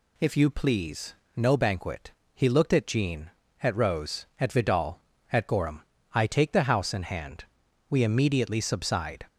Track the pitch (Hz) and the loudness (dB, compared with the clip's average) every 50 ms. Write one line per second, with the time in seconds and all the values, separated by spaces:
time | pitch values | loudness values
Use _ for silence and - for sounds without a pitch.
0 | _ _ _ _ 165 147 - 147 147 147 - - - 143 120 101 85 78 73 - | _ _ _ _ -2 0 4 4 2 2 2 0 0 0 0 0 -2 -6 -8 -12
1 | - - - _ _ _ _ - 113 127 143 131 127 107 98 87 - 87 62 - | -12 -14 -16 _ _ _ _ 0 2 4 4 4 2 0 0 -2 -4 -8 -8 -8
2 | _ - _ _ _ _ _ - 139 123 120 147 165 - - 127 - - - 113 | _ -20 _ _ _ _ _ 0 2 4 4 4 4 4 2 0 0 0 -2 -2
3 | 101 87 82 76 78 82 _ _ _ _ _ _ - 131 98 107 120 98 87 78 | -2 -2 -4 -8 -12 -16 _ _ _ _ _ _ -4 -4 0 0 0 0 0 -4
4 | 76 - - - - _ _ _ 135 123 - 123 104 120 101 87 78 73 82 _ | -6 -8 -10 -10 -12 _ _ _ -4 0 0 0 2 2 0 0 0 -4 -8 _
5 | _ _ _ _ _ _ - 120 - - 120 101 85 78 76 76 _ _ _ _ | _ _ _ _ _ _ -2 -2 0 0 -2 -2 -2 -2 -6 -12 _ _ _ _
6 | _ _ - 117 110 110 - 143 156 - - 202 143 123 127 104 90 - - 98 | _ _ 0 0 0 2 2 0 0 2 2 0 2 2 0 0 0 -2 -4 -6
7 | 90 - 98 85 76 69 - - - _ _ _ _ _ _ _ _ _ 143 135 | -6 -6 -6 -8 -8 -10 -14 -18 -20 _ _ _ _ _ _ _ _ _ 0 2
8 | 117 107 110 123 139 147 139 131 117 - 104 113 - - - 92 - - 110 87 | 2 4 4 2 2 2 2 0 0 0 -2 -4 -2 -2 -4 -4 -2 -4 -4 -4
9 | 80 78 80 - - _ _ | -4 -6 -12 -14 -18 _ _